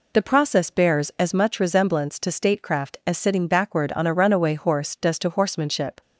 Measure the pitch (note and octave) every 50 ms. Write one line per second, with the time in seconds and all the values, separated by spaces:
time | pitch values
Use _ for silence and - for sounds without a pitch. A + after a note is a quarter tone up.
0 | _ _ _ G#3+ G#3 - B3+ C#4+ D4 - - F#3+ E3+ - _ - F3+ E3+ D#3 D3
1 | D3 - _ - F#3 E3+ - F#3 G3+ A3 - - F#3+ F3 D#3 F#3+ G3 F#3+ E3+ D3+
2 | D3 D3 - - - F#3 D#3 - - G3 G#3 - - - E3 C#3+ C#3 - - -
3 | _ - F3 - - G#3 G3 F#3+ F3 D#3+ F3+ F3+ G3+ - - E3 D3 C#3 - -
4 | E3 E3 D#3+ F3 F#3+ G#3 G3+ F3+ E3+ D#3 D3+ D3+ - F3 D#3 C#3+ D3 - - _
5 | - E3 D#3+ - - F3 - G3 G3 F#3+ - - D3+ D3 - - C#3+ B2 _ -
6 | _ _ _